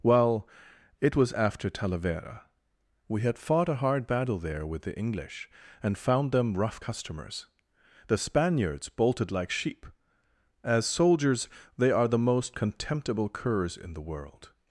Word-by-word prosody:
"Well 120 Hz, -3 st, +5 dB, 0.5 s
it 140 Hz, +3 st, +3 dB
was 130 Hz, -4 st, +4 dB
after 105 Hz, -2 st, 0 dB
Talavera. 90 Hz, -4 st, -4 dB, 0.6 s
We 110 Hz, -1 st, -2 dB
had 120 Hz, 0 st, +1 dB
fought 165 Hz, +2 st, +2 dB
a 160 Hz, -, +1 dB
hard 135 Hz, -1 st, 0 dB
battle 120 Hz, -4 st, 0 dB
there 80 Hz, -2 st, -6 dB
with 80 Hz, 0 st, -7 dB
the -, -, -7 dB
English, 105 Hz, -1 st, -6 dB, 0.3 s
and 100 Hz, -2 st, 0 dB
found 130 Hz, +6 st, +2 dB
them 120 Hz, -7 st, +2 dB
rough 105 Hz, +1 st, -2 dB
customers. -, -, -8 dB, 0.6 s
The -, -, +3 dB
Spaniards 140 Hz, -, +1 dB
bolted 115 Hz, -1 st, +1 dB
like 90 Hz, -2 st, -3 dB
sheep. -, -, -3 dB, 0.8 s
As 115 Hz, -1 st, +3 dB
soldiers, 145 Hz, -2 st, +4 dB, 0.3 s
they 125 Hz, +1 st, +4 dB
are 120 Hz, 0 st, +4 dB
the 120 Hz, 0 st, +3 dB
most 125 Hz, +1 st, +2 dB
contemptible 110 Hz, 0 st, -2 dB
curs 105 Hz, -6 st, -2 dB
in 90 Hz, -, -14 dB
the 80 Hz, -, -11 dB
world. 75 Hz, -2 st, -12 dB
115 Hz, 145 wpm, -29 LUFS, 100-130 Hz, 0.8 s, Well